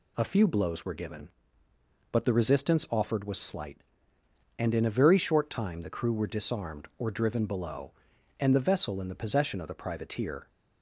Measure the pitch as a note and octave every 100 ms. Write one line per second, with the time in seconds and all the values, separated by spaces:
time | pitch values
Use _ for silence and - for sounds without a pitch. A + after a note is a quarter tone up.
0 | _ - A2+ G3 G#3 G#2 F2+ E2 F#2+ E2+
1 | E2 D2+ D2 _ _ _ _ _ _ _
2 | _ A#2 - A2+ A2 C3+ - D#3+ - A2+
3 | - G#2+ G2+ G2 - F2 D2+ - _ _
4 | _ _ _ _ _ - A#2 A2+ A2+ G#2+
5 | D3 F#3+ - D#3 - - G2+ E2+ E2+ -
6 | A#2+ G#2+ G#2+ A2 - A2+ E2+ D2+ - _
7 | A2+ G#2 A2+ A2+ G#2 F#2+ E2+ C#2+ C#2 _
8 | _ _ _ _ C3+ C3 C3+ F#3+ - F#2+
9 | F#2 F2+ A2 C#3 C#3+ F#2+ D#2+ E2+ F#2 E2
10 | D#2+ - F#2+ C#2 - _ _ _